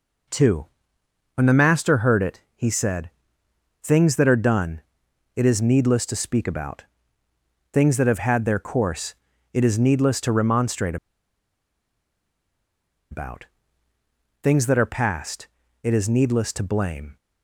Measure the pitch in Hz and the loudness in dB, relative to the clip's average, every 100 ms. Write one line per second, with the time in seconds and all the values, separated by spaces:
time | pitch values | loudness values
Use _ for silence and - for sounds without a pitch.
0 | _ _ _ - 135 80 - _ _ _ | _ _ _ 2 2 2 -8 _ _ _
1 | _ _ _ - 127 131 147 165 - 135 | _ _ _ 0 4 4 4 2 2 2
2 | 123 110 92 - _ _ 120 - 107 90 | 2 2 0 -6 _ _ -4 -2 -4 -4
3 | 85 _ _ _ _ _ _ _ - 151 | -8 _ _ _ _ _ _ _ 0 2
4 | 165 135 135 123 117 110 85 80 _ _ | 4 2 2 4 2 0 -2 -8 _ _
5 | _ _ _ - 123 110 113 135 123 120 | _ _ _ 0 0 2 2 2 2 0
6 | - 110 - 120 98 78 71 - _ _ | -2 -8 -4 -4 -4 -8 -10 -14 _ _
7 | _ _ _ _ _ _ _ 143 147 131 | _ _ _ _ _ _ _ 2 2 2
8 | 123 104 123 120 110 104 - 131 95 82 | 0 0 0 0 0 -4 -2 -2 -2 -4
9 | - _ _ _ _ 123 120 107 127 135 | -12 _ _ _ _ -2 0 2 0 2
10 | 135 123 - 110 110 117 123 - 95 82 | 0 -2 -2 0 0 0 -2 -4 -6 -8
11 | _ _ _ _ _ _ _ _ _ _ | _ _ _ _ _ _ _ _ _ _
12 | _ _ _ _ _ _ _ _ _ _ | _ _ _ _ _ _ _ _ _ _
13 | _ 78 67 58 - _ _ _ _ _ | _ -12 -12 -14 -20 _ _ _ _ _
14 | _ _ _ _ 139 147 120 127 113 - | _ _ _ _ 0 2 2 0 0 0
15 | 117 80 - - - _ _ _ 117 113 | -2 -4 -10 -16 -18 _ _ _ -2 0
16 | 101 120 131 117 107 - 95 107 95 73 | 0 0 2 0 -4 -6 -4 -2 -4 -6
17 | 73 - _ _ | -14 -20 _ _